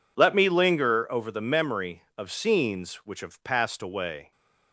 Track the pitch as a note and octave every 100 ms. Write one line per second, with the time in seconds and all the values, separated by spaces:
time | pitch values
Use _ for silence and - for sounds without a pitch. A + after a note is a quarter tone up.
0 | _ - E3+ G3+ G3 F3 F3+ E3 B2+ A2+
1 | A2+ B2 A2 G#2+ A2+ D#3 D#3 G#2+ F2+ E2+
2 | _ - G2 - A3 G#3 A#2+ F#2+ F2 -
3 | G#2 F#2+ F#2 - - B2+ A2+ - F#2+ G2
4 | F2+ D2 - _ _ _ _